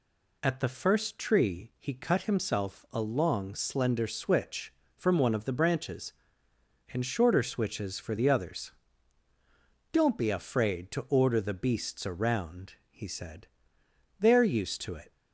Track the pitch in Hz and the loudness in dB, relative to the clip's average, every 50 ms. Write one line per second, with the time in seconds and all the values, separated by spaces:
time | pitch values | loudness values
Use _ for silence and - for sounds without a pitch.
0 | _ _ _ _ _ _ _ _ - 135 127 - - 123 - - - 190 208 214 | _ _ _ _ _ _ _ _ -2 -2 0 0 -4 -4 -4 0 2 2 2 2
1 | - - - - - - 226 190 127 98 87 85 107 - _ _ - - 127 127 | 0 -4 -8 -10 0 2 4 4 4 2 0 -6 -12 -16 _ _ -8 -8 -8 -8
2 | - - 170 190 - - 202 185 - - - 101 98 95 - - - _ - 120 | -2 -2 -2 0 0 0 0 0 0 0 0 0 0 -4 -6 -12 -20 _ -4 -4
3 | 110 107 113 135 165 190 127 101 95 95 98 - - - - 139 127 127 123 113 | -2 -2 0 0 2 2 2 0 -2 -6 -6 -6 -6 -4 -2 0 2 2 2 0
4 | 113 107 - - - - 185 127 90 - - - - - _ _ _ _ _ _ | -2 -4 -4 -8 0 2 2 2 2 -2 -10 -12 -12 -12 _ _ _ _ _ _
5 | - 180 180 160 131 117 110 107 107 - 127 123 135 170 - - - - 87 87 | 0 2 4 4 4 4 2 0 -2 -4 -2 0 2 2 2 0 -2 -8 -10 -10
6 | - - _ _ _ _ _ _ _ _ _ _ _ _ _ _ _ - - 127 | -10 -14 _ _ _ _ _ _ _ _ _ _ _ _ _ _ _ -8 -6 -6
7 | 123 - - - 240 247 208 143 113 - - - 113 101 - - 104 95 95 - | -4 -4 0 2 4 4 4 2 0 0 -4 -4 -4 -4 -4 -6 -8 -6 -8 -8
8 | - - 110 107 123 143 139 110 90 85 - - - - _ _ _ _ _ _ | -6 -6 -2 0 2 2 2 2 0 -6 -10 -12 -12 -12 _ _ _ _ _ _
9 | _ _ _ _ _ _ _ _ _ _ _ _ _ _ _ _ _ _ - 320 | _ _ _ _ _ _ _ _ _ _ _ _ _ _ _ _ _ _ 2 4
10 | 311 285 - - 120 107 98 90 - - - 131 113 104 92 85 90 - - 135 | 4 4 2 2 0 0 0 -2 -4 -4 0 2 2 2 0 -2 -8 -8 -8 -8
11 | 127 - 143 131 131 131 117 113 98 104 98 87 - 127 120 101 - - - - | -4 0 2 4 4 4 2 2 0 -2 -4 -2 0 0 0 0 -2 -8 -8 -6
12 | - 101 87 85 107 117 120 104 87 78 87 92 95 - - _ _ _ _ - | -8 -8 -4 0 0 0 0 0 -2 -6 -10 -14 -16 -16 -18 _ _ _ _ -12
13 | 107 92 - - - 82 80 80 - _ _ _ _ _ _ _ _ _ _ _ | -10 -10 -8 -10 -10 -12 -12 -16 -20 _ _ _ _ _ _ _ _ _ _ _
14 | _ _ _ _ 196 220 240 247 240 202 131 110 95 - - - - - 87 76 | _ _ _ _ 4 6 6 6 6 4 2 0 0 -2 -6 -8 -6 -8 -8 -10
15 | - - _ _ _ _ | -12 -18 _ _ _ _